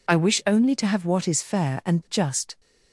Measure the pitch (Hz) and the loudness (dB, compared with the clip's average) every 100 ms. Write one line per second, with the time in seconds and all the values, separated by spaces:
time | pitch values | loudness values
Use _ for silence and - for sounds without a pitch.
0 | - 170 175 - - 214 254 277 202 202 | 2 2 2 0 2 2 2 0 0 -2
1 | 170 180 180 156 - 202 147 131 - 170 | 0 -2 0 -4 -2 -2 -2 -2 -2 -2
2 | - - 151 131 - - _ _ _ | -2 -4 -2 -4 -8 -16 _ _ _